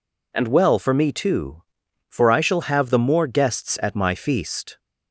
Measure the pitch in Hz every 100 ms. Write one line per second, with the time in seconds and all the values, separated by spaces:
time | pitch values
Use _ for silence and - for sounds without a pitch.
0 | _ _ _ - 117 143 185 110 - 135
1 | 151 - 202 135 69 78 _ _ _ _
2 | _ - 117 120 165 180 143 143 131 123
3 | 123 165 156 139 135 - - - 104 101
4 | 92 90 - 123 76 - - - _ _
5 | _